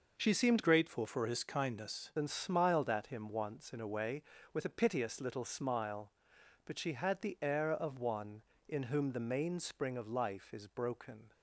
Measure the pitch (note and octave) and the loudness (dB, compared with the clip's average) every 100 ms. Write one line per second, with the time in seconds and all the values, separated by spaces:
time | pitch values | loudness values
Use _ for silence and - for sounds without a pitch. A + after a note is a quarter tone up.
0 | _ - A3+ G3 A#3+ A#3 - D#3+ E3 - | _ 0 2 6 6 6 8 8 6 -2
1 | A2 C3 A#2 A#2+ - D3 C3+ G#2+ G#2+ - | -2 0 0 0 -2 -2 -2 -4 -8 -10
2 | - - D3 - - F3 F3+ E3 B2+ G#2+ | -6 -4 -2 -4 0 4 6 4 2 0
3 | - B2 G#2+ A2 G#2 A2 - A#2+ A2 G#2 | -2 -8 -4 -2 -4 -6 -12 -6 -4 -2
4 | A2 C#3+ - - - D#3 C#3+ - A3+ D3+ | -2 -4 -10 -20 -8 -6 -6 2 2 2
5 | A2+ - B2+ C3 A#2 - C3+ A#2+ G#2+ G#2 | -2 -2 -4 -4 -6 -4 0 0 -2 -6
6 | G#2 _ _ - - - - D3+ F3 B2 | -10 _ _ -20 -20 -20 -10 -6 -6 -2
7 | F#3 G3 G#3 - C#3+ D3 D#3 D#3+ D#3 C3 | -2 -2 -4 -4 0 0 0 0 -2 -2
8 | A#2+ G#2+ G#2 G#2+ _ _ - D3 A#2+ D3 | -2 -2 -6 -12 _ _ -6 -4 0 2
9 | C#3 B2 A#2 C3 E3 F3 - - C3+ B2 | 2 0 0 0 0 -2 -6 -4 -4 -4
10 | G#2+ B2 A2+ G2 - A2+ G#2 - B2 A#2 | -4 -2 -2 -4 -10 -12 -10 -4 -2 -4
11 | - A2 A2 _ | -10 -16 -20 _